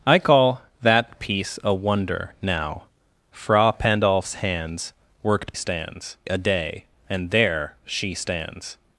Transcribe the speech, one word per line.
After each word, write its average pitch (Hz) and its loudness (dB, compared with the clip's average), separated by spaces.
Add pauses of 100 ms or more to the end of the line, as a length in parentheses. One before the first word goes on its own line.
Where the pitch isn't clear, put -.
I 147 6
call 131 4 (200)
That 117 4
piece - -6
a 104 2
wonder, 95 -2
now: 80 -4 (440)
Fra 107 4
Pandolf's 104 0
hands 82 -6 (300)
Worked - -2
stands - -8 (120)
a 95 -2
day, 92 -2 (220)
and 92 -6
there 87 0 (100)
she 92 -6
stands. - -8 (200)